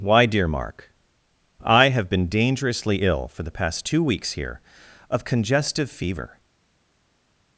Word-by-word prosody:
Why 110 +4 +6
DEAR 105 -6 +1
MARK, 70 -6 -7 0.7
I 120 +4 +7
have 115 -8 -1
been 95 -2 0
dangerously 115 0 0
ill 80 -11 0
for - - -11
the - - -10
past 80 +1 -4
two 155 +1 +1
weeks 125 - -1
here, 65 -4 -9 0.5
of - - -3
congestive 140 +4 0
fever. 90 +1 -8
110 Hz, 135 wpm, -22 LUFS, 90-130 Hz, 0.7 s, I